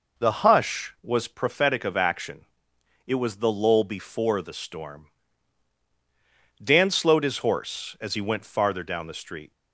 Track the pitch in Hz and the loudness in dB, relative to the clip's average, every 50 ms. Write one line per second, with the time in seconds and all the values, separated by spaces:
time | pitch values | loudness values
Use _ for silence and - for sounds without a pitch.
0 | _ _ _ _ 117 113 107 - - 214 220 151 107 - - - - - - _ | _ _ _ _ 0 0 0 4 6 6 6 6 4 0 -8 -8 -10 -14 -16 _
1 | _ 113 120 120 - - _ - - 120 - - 143 139 131 117 - 101 90 98 | _ -2 -2 -2 -2 -4 _ -4 -4 -4 0 2 2 2 2 0 -4 -2 0 2
2 | 90 87 82 - - - 73 69 _ _ _ _ _ _ _ _ _ _ _ _ | 0 0 0 -2 -10 -12 -14 -16 _ _ _ _ _ _ _ _ _ _ _ _
3 | _ - 131 127 123 117 98 101 113 113 107 101 104 113 113 110 107 95 107 92 | _ -4 -2 -2 -2 -4 -2 0 0 0 0 2 4 4 6 4 4 0 -6 -10
4 | - - - 117 113 113 107 98 82 85 78 - - - - 80 80 73 73 73 | -10 -10 -6 -2 0 0 0 -2 -4 -8 -12 -12 -14 -12 -12 -12 -12 -12 -14 -18
5 | 78 _ _ _ _ _ _ _ _ _ _ _ _ _ _ _ _ _ _ _ | -20 _ _ _ _ _ _ _ _ _ _ _ _ _ _ _ _ _ _ _
6 | _ _ _ _ _ _ _ _ _ _ _ _ 107 113 143 170 190 196 190 - | _ _ _ _ _ _ _ _ _ _ _ _ 2 4 6 6 6 4 0 0
7 | - 170 156 156 143 139 120 - - 117 98 65 - - - - - - - _ | 4 4 4 4 2 -2 -4 -2 0 0 0 0 -4 -10 -12 -12 -12 -14 -14 _
8 | - 104 - 107 101 101 92 90 - - - 113 104 101 95 92 85 90 90 85 | -10 -8 -6 -6 -4 -4 -4 -4 -6 -8 -2 0 0 0 0 -2 -6 -6 -8 -8
9 | 82 80 80 - - - 87 78 76 - _ _ _ _ | -8 -10 -12 -14 -12 -12 -12 -12 -12 -16 _ _ _ _